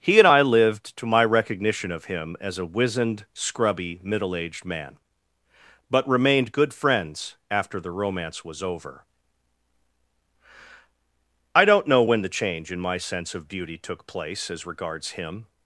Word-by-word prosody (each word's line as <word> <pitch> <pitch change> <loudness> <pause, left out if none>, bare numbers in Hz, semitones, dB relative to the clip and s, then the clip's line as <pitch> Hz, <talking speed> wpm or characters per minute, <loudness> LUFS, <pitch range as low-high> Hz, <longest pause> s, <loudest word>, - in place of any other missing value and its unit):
He 180 +5 +4
and 220 - +12
I 140 0 +9
lived 115 -4 +3
to 120 - -9
my 115 0 +5
recognition 110 -3 0
of 85 -3 -8
him 85 -3 -7
as 95 -2 -7
a 90 - -5
wizened, 115 +2 -1
scrubby, 90 -6 -2
middle 95 -2 -3
aged 85 0 -8
man, 80 -6 -8 0.9
but 130 +1 +2
remained 130 -2 +3
good 145 -2 +2
friends 105 - -1 0.2
after - - -2
the 90 - -10
romance 90 -4 -5
was 80 +2 -12
over. 90 -4 -8 2.5
I - - +9
don't 205 -6 +5
know 125 -3 +6
when 115 -1 +3
the 95 - -5
change 85 -2 -4
in 90 - -7
my 90 0 -3
sense 90 -1 -6
of 80 -4 -11
beauty 90 -4 -9
took - - -11
place - - -7
as - - -10
regards - - -8
him. 105 +4 -10
100 Hz, 155 wpm, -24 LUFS, 90-115 Hz, 2.5 s, and